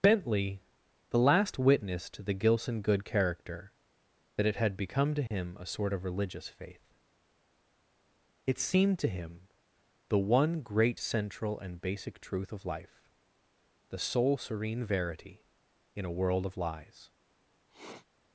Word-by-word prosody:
Bentley, 105 - +4 0.5
the 120 - +4
last 145 +7 +5
witness 105 -10 +3
to 105 - -12
the 100 0 -1
Gilson 110 +3 +2
good 100 -1 +2
character) 90 -5 -2 0.6
that 105 - +2
it 105 - +2
had 110 -3 +1
become 135 +9 0
to 150 - 0
him 95 -8 -4
a 90 - -11
sort 100 +1 -2
of 95 -2 -3
religious 95 +1 -4
faith. - - -17 1.5
It 130 - +1
seemed 185 +8 +4
to - - +1
him 85 +1 -8 0.6
the 105 - +4
one 135 +11 +3
great 110 +1 +2
central 105 0 -2
and 90 -2 -10
basic 95 +1 -5
truth 95 +3 -5
of 100 - -9
life - - -9 0.8
the - - -7
sole 135 +3 +2
serene 110 +1 -4
verity 90 -5 -4 0.5
in 100 - -4
a 85 - -4
world 95 +1 0
of 95 - -6
lies. 80 -4 -7
105 Hz, 135 wpm, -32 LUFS, 95-120 Hz, 1.5 s, last